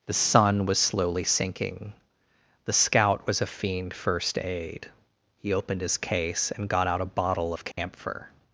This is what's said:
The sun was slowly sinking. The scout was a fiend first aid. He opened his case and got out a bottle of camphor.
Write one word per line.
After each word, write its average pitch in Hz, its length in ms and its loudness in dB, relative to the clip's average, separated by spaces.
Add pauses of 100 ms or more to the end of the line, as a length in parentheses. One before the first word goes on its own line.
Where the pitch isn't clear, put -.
The 104 60 -4
sun 101 520 6
was 98 140 2
slowly 87 440 0
sinking. 95 680 -4 (720)
The 107 80 -2
scout - 540 4
was 104 160 0
a 101 40 0
fiend 92 480 -4
first - 440 -2
aid. 85 500 -6 (500)
He 101 160 -2
opened 95 280 -2
his 87 160 -2
case - 580 -2
and 101 140 -4
got 92 180 2
out 90 140 0
a 92 60 -2
bottle 90 460 0
of 82 140 -6
camphor. - 680 -8 (220)